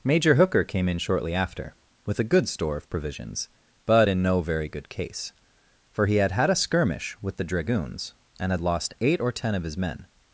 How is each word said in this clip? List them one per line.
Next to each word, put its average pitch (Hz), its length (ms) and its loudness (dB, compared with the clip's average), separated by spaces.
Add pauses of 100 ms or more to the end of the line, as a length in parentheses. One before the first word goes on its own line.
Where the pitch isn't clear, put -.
Major 151 300 4
Hooker 139 300 4
came 92 260 0
in 87 80 0
shortly 82 380 -2
after 92 400 -4 (320)
with 104 120 -2
a 117 60 0
good 131 240 2
store 76 260 -4
of 76 140 -10
provisions, 71 600 -8 (360)
but 110 240 6
in 92 140 2
no 92 180 4
very 80 300 -2
good 76 180 -12
case, - 460 -10 (580)
for 104 140 2
he 104 100 2
had 98 160 4
had 127 180 2
a 185 60 2
skirmish - 680 0
with 98 140 -4
the 95 80 -4
dragoons, 85 680 -4 (260)
and 92 140 0
had 85 80 0
lost 85 400 -2
eight 156 180 2
or 120 140 -2
ten 110 200 -4
of 90 100 -2
his 80 120 -6
men. 87 320 -6 (260)